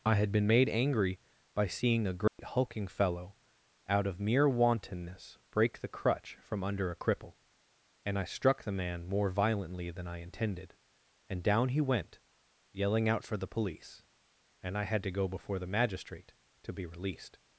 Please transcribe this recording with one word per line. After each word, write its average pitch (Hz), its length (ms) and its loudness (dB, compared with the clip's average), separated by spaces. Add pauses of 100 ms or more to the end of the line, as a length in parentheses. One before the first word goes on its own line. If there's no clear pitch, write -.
I 110 120 4
had 101 160 2
been 104 160 4
made 117 200 6
angry 104 520 0 (340)
by 104 140 0
seeing 117 400 0
a 92 60 0
great 92 300 0
hulking 113 440 -2
fellow, 90 480 -2 (500)
out 101 220 2
of 90 120 -4
mere 117 280 4
wantonness, 113 920 0 (120)
break 117 280 2
the - 100 -8
crutch - 520 -2
from 101 220 -4
under 95 260 -2
a 85 60 -6
cripple; - 400 -2 (720)
and 98 120 0
I 98 60 0
struck - 400 0
the 107 80 -4
man 87 360 -4
more 98 200 0
violently 92 640 -2
than 87 160 -8
I 85 120 -8
intended, 90 560 -6 (520)
and 92 160 -4
down 110 260 4
he 135 120 0
went, 127 380 -2 (520)
yelling 104 380 2
out 110 160 0
for 113 100 -4
the 95 120 -4
police, - 580 -6 (580)
and 92 140 -4
I 104 60 -2
had 104 200 0
to 98 80 -2
go 95 160 0
before 92 320 -4
the 90 80 -4
magistrate 98 640 -2 (320)
to - 80 -8
be 92 140 -6
released. 87 540 -8 (180)